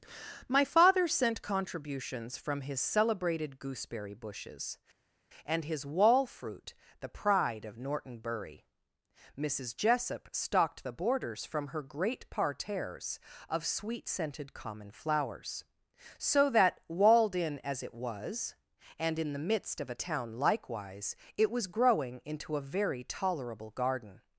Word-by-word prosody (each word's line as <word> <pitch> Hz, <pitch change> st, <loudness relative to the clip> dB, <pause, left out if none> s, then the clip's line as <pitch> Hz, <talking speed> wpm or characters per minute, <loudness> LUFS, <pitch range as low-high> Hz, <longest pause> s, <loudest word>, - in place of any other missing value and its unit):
My 275 Hz, +2 st, +6 dB
father 355 Hz, +5 st, +8 dB
sent 235 Hz, -7 st, +3 dB
contributions 145 Hz, -, -4 dB
from 145 Hz, -1 st, -3 dB
his 135 Hz, -1 st, -2 dB
celebrated 175 Hz, -, +1 dB
gooseberry 115 Hz, -6 st, -6 dB
bushes, 105 Hz, -1 st, -8 dB, 0.6 s
and 165 Hz, +1 st, -1 dB
his 150 Hz, -2 st, -3 dB
wall 220 Hz, -, +6 dB
fruit, -, -, -11 dB, 0.3 s
the -, -, -7 dB
pride 190 Hz, -, +1 dB
of 110 Hz, -1 st, -10 dB
Norton 130 Hz, -2 st, -5 dB
Bury; 115 Hz, -2 st, -6 dB, 0.7 s
Missus 135 Hz, -4 st, -1 dB
Jessop 240 Hz, +3 st, +1 dB
stocked -, -, +2 dB
the -, -, -7 dB
borders 240 Hz, -, -1 dB
from 150 Hz, -2 st, -4 dB
her 155 Hz, +1 st, -5 dB
great 165 Hz, -, -3 dB
parterres -, -, -3 dB, 0.3 s
of -, -, -1 dB
sweet 230 Hz, +3 st, -2 dB
scented 145 Hz, -4 st, -3 dB
common 105 Hz, -2 st, -10 dB
flowers; 150 Hz, +5 st, -2 dB, 0.5 s
so 285 Hz, 0 st, +6 dB
that, 220 Hz, -8 st, +5 dB
walled 210 Hz, +3 st, +6 dB
in 155 Hz, -5 st, -1 dB
as 140 Hz, -2 st, -3 dB
it -, -, -8 dB
was, 120 Hz, -, -5 dB, 0.4 s
and 160 Hz, 0 st, 0 dB
in 155 Hz, -3 st, -2 dB
the 145 Hz, +3 st, -4 dB
midst 220 Hz, 0 st, 0 dB
of 135 Hz, -, -8 dB
a 120 Hz, -, -7 dB
town 125 Hz, -9 st, -3 dB
likewise, 105 Hz, -, -1 dB, 0.2 s
it 220 Hz, -, +4 dB
was 240 Hz, -3 st, 0 dB
growing 175 Hz, -, +3 dB
into 155 Hz, 0 st, -5 dB
a 145 Hz, -, -2 dB
very 140 Hz, -3 st, -2 dB
tolerable 120 Hz, -, -4 dB
garden. 125 Hz, -5 st, -3 dB
150 Hz, 135 wpm, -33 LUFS, 125-205 Hz, 0.7 s, father